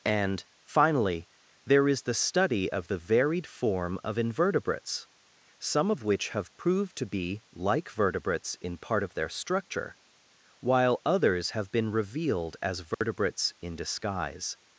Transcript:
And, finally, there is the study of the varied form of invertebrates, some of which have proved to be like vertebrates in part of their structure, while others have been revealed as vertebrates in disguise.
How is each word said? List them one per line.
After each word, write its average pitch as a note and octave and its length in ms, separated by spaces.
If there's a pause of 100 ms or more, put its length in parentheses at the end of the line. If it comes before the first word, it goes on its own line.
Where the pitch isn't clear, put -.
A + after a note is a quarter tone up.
And, G2+ 400 (160)
finally, B2 640 (380)
there C#3 220
is C#3 160
the B2 100
study B2+ 580
of F#2 160
the F#2+ 100
varied B2+ 480
form F#2 580
of G#2+ 140
invertebrates, A#2 920 (520)
some E3+ 320
of C#3+ 140
which G#2 260
have - 260
proved F#3 400
to C3 100
be F#2+ 360 (100)
like G2+ 380
vertebrates F#2 720
in F2+ 160
part G#2+ 260
of F2+ 100
their D#2+ 140
structure, - 720 (600)
while B2+ 440
others C3+ 460
have G#2+ 200
been A2 220
revealed G#2+ 720
as F#2 180
vertebrates - 800
in E2+ 160
disguise. E2 800 (240)